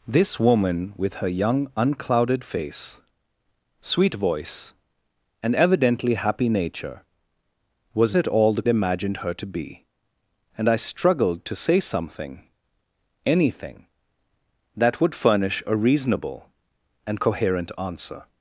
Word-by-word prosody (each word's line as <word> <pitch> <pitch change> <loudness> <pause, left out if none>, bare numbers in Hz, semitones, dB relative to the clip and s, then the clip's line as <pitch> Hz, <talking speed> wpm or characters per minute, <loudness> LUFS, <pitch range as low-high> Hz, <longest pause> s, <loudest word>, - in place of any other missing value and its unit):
This 185 +6 +3
woman 100 -5 +2
with 95 -1 -3
her 95 - -4
young 115 +10 0
unclouded 125 0 +1
face, 75 -10 -6 0.8
sweet 185 +2 +2
voice 100 - -3 0.7
and 115 +1 +1
evidently 125 -9 +3
happy 115 +2 0
nature, 95 -7 -4 0.9
was 115 +9 +2
at 175 - +3
all 110 0 +4
the 105 - -4
imagined 100 -3 0
her 85 -1 -4
to 100 - -8
be, 85 -5 -10 0.7
and 110 - -2
I 115 - +5
struggled 115 - +1
to - - -5
say 170 +3 +3
something, 80 - -4 0.8
anything, - - 0 0.9
that 120 +2 +2
would 170 -1 +2
furnish 100 -3 +2
a 110 - 0
reasonable 125 0 0 0.6
and - - -5
coherent 90 -2 0
answer. 95 -2 -3
110 Hz, 115 wpm, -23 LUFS, 95-125 Hz, 0.9 s, I